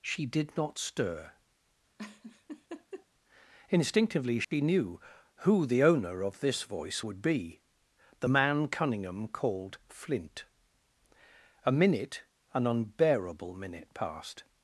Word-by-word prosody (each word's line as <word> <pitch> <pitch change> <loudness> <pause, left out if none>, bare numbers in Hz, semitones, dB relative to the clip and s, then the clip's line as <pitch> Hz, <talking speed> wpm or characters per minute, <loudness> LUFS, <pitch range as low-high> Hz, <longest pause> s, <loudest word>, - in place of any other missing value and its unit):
She 155 - -3
did 150 +5 -3
not 150 -2 -3
stir. - - -4 2.4
Instinctively 170 - +2
she 155 +2 -1
knew 145 - +1 0.4
who 190 -3 +4
the 125 +2 +4
owner 95 - +4
of 100 0 -5
this 135 -3 0
voice - - -6
would 100 -3 -9
be 100 - -1 0.6
the 125 - 0
man 140 +3 +4
Cunningham 110 - -3
called 95 -2 -4
Flint. - - -7 1.2
A - - +4
minute 175 +5 +3 0.3
an 130 -2 +1
unbearable 105 - +1
minute 90 -3 -13
passed. - - -8
130 Hz, 105 wpm, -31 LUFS, 100-155 Hz, 2.4 s, who